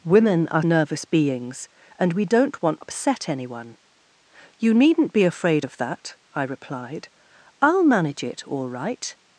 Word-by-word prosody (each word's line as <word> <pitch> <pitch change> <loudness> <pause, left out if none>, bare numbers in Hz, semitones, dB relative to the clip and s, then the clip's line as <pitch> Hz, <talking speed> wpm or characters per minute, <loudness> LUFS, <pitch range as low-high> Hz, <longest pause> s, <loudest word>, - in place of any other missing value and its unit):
Women 185 -2 +5
are 160 +1 0
nervous 155 -3 +1
beings 135 -6 -2 0.3
and 180 -2 +1
we 210 +2 0
don't 245 +6 +1
want - - 0
upset 275 - -4
anyone." 120 -5 -8 0.8
"You 225 0 +3
needn't 310 +6 +5
be 210 -3 +4
afraid 165 -4 +1
of 135 - -10
that," - - -7 0.2
I 140 - -1
replied, 135 +1 -10 0.5
"I'll 330 +7 +5
manage 185 - +2
it 120 - -8
all 135 -3 -6
right." 190 - -7
165 Hz, 145 wpm, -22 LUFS, 135-225 Hz, 0.8 s, Women